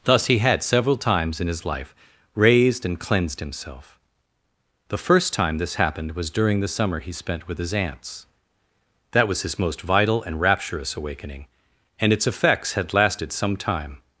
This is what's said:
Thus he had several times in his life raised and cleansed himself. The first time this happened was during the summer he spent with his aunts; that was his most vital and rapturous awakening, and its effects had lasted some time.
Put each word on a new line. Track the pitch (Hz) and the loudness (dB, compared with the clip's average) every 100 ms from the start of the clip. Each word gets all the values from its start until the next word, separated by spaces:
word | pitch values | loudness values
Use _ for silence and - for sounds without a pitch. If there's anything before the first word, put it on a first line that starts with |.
Thus | - 127 | 4 2
he | - 117 | 4 2
had | 123 117 | 4 0
several | - 123 123 135 | 2 2 2 0
times | 120 92 82 80 | 2 2 0 -2
in | 85 | -4
his | 82 | -4
life | 85 69 67 _ _ _ _ | -6 -8 -10 _ _ _ _
raised | - 107 120 123 120 | 4 6 8 4 2
and | 90 87 | -4 -4
cleansed | - 101 85 71 | 0 0 0 -4
himself. | 76 - - 67 - _ _ _ _ _ _ _ _ _ _ | -10 -10 -14 -16 -20 _ _ _ _ _ _ _ _ _ _
The | 104 | -8
first | - 180 - | 2 2 2
time | - 85 78 | -2 -2 -2
this | 87 | -4
happened | - 82 76 80 | 0 0 0 -8
was | 80 82 | -6 -4
during | - 110 104 | 0 2 2
the | 98 | -2
summer | - 104 80 | -2 -2 -2
he | - | -6
spent | 85 - 85 - | -10 -6 -6 -6
with | 85 | -6
his | 87 | -4
aunts; | 104 87 65 - - _ _ _ _ _ _ _ _ _ | -2 -4 -8 -16 -18 _ _ _ _ _ _ _ _ _
that | 117 110 | 2 2
was | 92 | 0
his | 87 - | -4 -2
most | 87 76 | -2 -2
vital | 85 98 107 113 | 2 2 4 0
and | 95 80 | -2 0
rapturous | 90 95 - 82 71 | 2 2 -2 -8 -8
awakening, | - 76 69 73 69 69 _ _ _ _ - | -8 -8 -8 -12 -14 -16 _ _ _ _ -2
and | 107 | 2
its | 107 - | 2 0
effects | - 170 113 - | 2 2 2 -2
had | - 90 | -4 0
lasted | 98 104 - 76 | 4 4 2 -8
some | - 101 | -4 -4
time. | 98 - 85 73 69 _ _ | -2 -4 -4 -6 -14 _ _